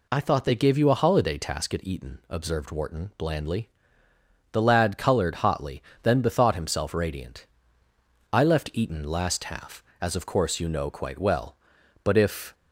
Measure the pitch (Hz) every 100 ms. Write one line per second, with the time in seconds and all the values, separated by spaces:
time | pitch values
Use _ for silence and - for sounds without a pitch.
0 | _ 139 - 139 - 120 139 139 143 131
1 | 160 185 80 73 - 69 - - 92 92
2 | 67 65 _ 85 80 80 - 78 76 76
3 | 98 - 80 78 73 92 110 _ _ _
4 | _ _ _ _ _ 110 113 117 110 98
5 | - 127 87 76 104 - 71 65 - -
6 | 113 127 117 - 120 85 80 78 73 85
7 | 85 69 62 - - _ _ _ _ _
8 | _ _ _ 113 156 160 - - 113 80
9 | 73 82 90 - - 67 - - _ _
10 | 90 90 - 104 82 - 85 76 71 -
11 | 67 69 98 76 57 _ _ _ _ _
12 | - 101 101 - - _ _